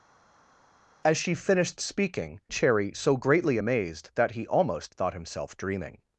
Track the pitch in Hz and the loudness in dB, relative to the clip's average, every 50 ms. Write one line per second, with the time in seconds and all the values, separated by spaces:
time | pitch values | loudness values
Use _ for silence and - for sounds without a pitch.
0 | _ _ _ _ _ _ _ _ _ _ _ _ _ _ _ _ _ _ _ _ | _ _ _ _ _ _ _ _ _ _ _ _ _ _ _ _ _ _ _ _
1 | _ 156 160 - - 180 170 - - - 196 180 175 175 - - - - - - | _ 2 2 2 0 -2 -2 -2 2 2 2 4 2 0 -2 -8 -10 -6 -2 -2
2 | 202 185 - - 82 76 78 101 _ _ - - 170 139 113 104 101 101 - - | -2 0 -2 -6 -8 -8 -12 -16 _ _ -2 2 4 4 4 4 2 -2 -6 0
3 | - 151 139 123 - 131 147 180 - 147 127 107 98 113 131 117 95 82 80 82 | 2 2 2 2 4 4 4 4 4 2 0 2 0 0 0 0 -2 -4 -6 -12
4 | - - _ - 117 104 104 113 107 - - 156 185 123 85 78 - - - - | -16 -8 _ 0 0 0 0 -8 -6 0 0 2 2 0 -2 -6 -8 -14 -4 -2
5 | 95 90 87 90 82 - - 82 73 - - - - 95 98 95 80 - - _ | -2 -2 -2 -6 -12 -10 -8 -10 -10 -10 -10 -8 -4 -4 -4 -4 -6 -8 -12 _
6 | _ _ _ | _ _ _